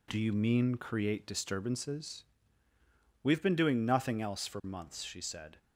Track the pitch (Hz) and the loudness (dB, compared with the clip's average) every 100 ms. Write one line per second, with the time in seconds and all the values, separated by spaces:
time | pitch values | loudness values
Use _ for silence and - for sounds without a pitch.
0 | - 107 110 104 110 120 123 120 - 113 | -4 0 2 2 4 4 4 0 -2 0
1 | 104 107 - 101 - 98 110 123 - 143 | 0 -2 -4 -8 -4 -2 -2 -4 -4 -6
2 | 156 - - _ _ _ _ _ _ _ | -8 -14 -18 _ _ _ _ _ _ _
3 | _ _ 131 156 196 165 160 120 113 127 | _ _ 2 4 4 4 4 4 4 4
4 | - 110 107 98 - 104 95 92 78 - | 2 -2 -4 -6 -8 -8 -8 -8 -10 -12
5 | - 90 - 85 78 82 _ | -12 -10 -10 -10 -14 -18 _